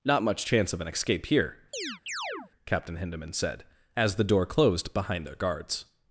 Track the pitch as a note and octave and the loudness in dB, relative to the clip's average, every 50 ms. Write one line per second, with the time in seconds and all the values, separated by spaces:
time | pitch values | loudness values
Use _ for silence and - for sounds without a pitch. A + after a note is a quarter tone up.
0 | _ C#3 C#3+ B2 G#2+ A2+ G2 - - - B2+ A2+ G2 - - F2 E2+ D#2+ D2+ - | _ 2 2 4 4 2 2 0 0 2 4 4 4 2 0 -4 -6 -6 -4 -2
1 | - - G2+ E2 - - D3+ C3+ E2 - - - _ _ - A#4+ F4+ C#4+ G#3+ C6+ | 0 0 0 0 2 2 2 2 2 2 -6 -14 _ _ -10 -8 -8 -8 -8 -10
2 | _ B5+ - C6+ A#5+ - A#4 E4+ B3 - _ _ _ - - E2 - - E2+ E2+ | _ -10 -10 -8 -6 -8 -8 -10 -12 -16 _ _ _ -2 -2 -2 -2 -6 -8 -8
3 | F#2+ F2 E2+ D#2+ D#2 D#2+ D#2+ - - E2 A#1+ - - - _ _ _ _ _ A#2+ | -6 -8 -8 -10 -10 -8 -4 -4 -4 -4 -4 -8 -14 -20 _ _ _ _ _ 0
4 | A2+ G#2 F#2 - G#2+ G2 G#2+ F#2+ F2+ - - - D#3 A#2 F2+ E2 - - _ G2+ | 0 2 2 2 4 4 4 4 4 2 4 4 6 6 4 2 -2 -2 _ -4
5 | G2 - F#2+ E2+ D#2+ C2+ C#2 - G2 F2+ E2 D2 - - - - - _ _ _ | -2 -2 -4 -4 -6 -8 -6 -4 -2 -2 -2 -4 -4 -6 -6 -6 -6 _ _ _
6 | _ _ | _ _